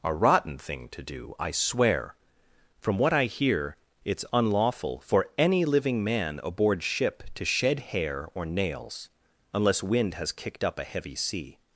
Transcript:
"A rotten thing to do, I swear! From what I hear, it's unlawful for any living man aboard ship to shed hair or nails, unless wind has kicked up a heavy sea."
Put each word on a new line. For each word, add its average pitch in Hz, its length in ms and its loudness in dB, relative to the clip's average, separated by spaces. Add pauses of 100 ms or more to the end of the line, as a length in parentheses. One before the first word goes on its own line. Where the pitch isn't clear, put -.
"A 80 100 0
rotten 87 440 4
thing 65 320 -10
to - 140 -12
do, 67 360 -10
I 82 120 -4
swear! 110 640 2 (640)
From 101 180 0
what 143 160 4
I 143 120 2
hear, 98 520 0 (260)
it's - 300 -4
unlawful 110 680 2
for - 280 2 (100)
any 180 260 4
living 135 400 2
man 95 400 -2
aboard 92 380 2
ship - 420 -2 (120)
to - 100 -6
shed 139 340 0
hair 73 540 -4
or 87 120 -4
nails, 95 640 -4 (440)
unless 101 300 4
wind 101 320 0
has 82 160 -6
kicked - 320 -8
up 87 160 -2
a 71 40 -6
heavy 73 320 -8
sea." 73 440 -6 (160)